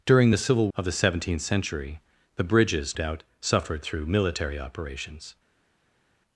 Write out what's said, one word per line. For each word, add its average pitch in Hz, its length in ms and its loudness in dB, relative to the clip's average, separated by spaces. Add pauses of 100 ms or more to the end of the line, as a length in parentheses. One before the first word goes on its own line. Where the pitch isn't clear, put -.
During 127 280 6
the 107 80 4
civil 113 400 2
of 92 80 -4
the 90 80 -2
seventeenth 87 480 0
century 78 600 -4 (360)
the 95 80 0
bridges 90 520 2
doubt 80 320 -6 (160)
suffered 85 420 0
through 78 240 -6
military 82 520 0
operations. 71 760 -12 (1000)